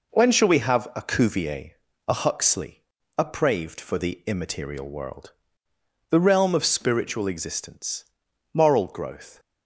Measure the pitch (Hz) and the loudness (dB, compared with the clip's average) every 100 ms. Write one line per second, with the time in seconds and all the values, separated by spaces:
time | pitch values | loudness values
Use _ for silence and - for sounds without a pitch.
0 | _ - 247 226 208 151 117 123 110 - | _ 4 4 6 4 4 4 0 0 -12
1 | - - 113 95 78 71 - _ _ _ | -4 2 2 2 -4 -6 -12 _ _ _
2 | - 120 143 - - - 78 _ _ _ | -4 0 -2 0 -2 -2 -6 _ _ _
3 | _ - 156 - 147 98 80 - - 92 | _ -4 -4 0 0 0 -4 -12 -6 -4
4 | 90 - - 95 80 - 69 71 69 73 | -4 -6 -6 -6 -6 -8 -8 -8 -10 -10
5 | 67 - - _ _ _ _ _ _ _ | -10 -12 -20 _ _ _ _ _ _ _
6 | _ 165 185 190 190 170 - - 127 117 | _ 2 4 4 4 2 0 -2 0 0
7 | - 117 98 85 - - - - - - | -2 -4 -4 -6 -8 -10 -12 -14 -10 -10
8 | _ _ _ _ _ 160 156 131 90 - | _ _ _ _ _ 2 4 4 0 -6
9 | 69 73 - - _ _ | -10 -10 -20 -20 _ _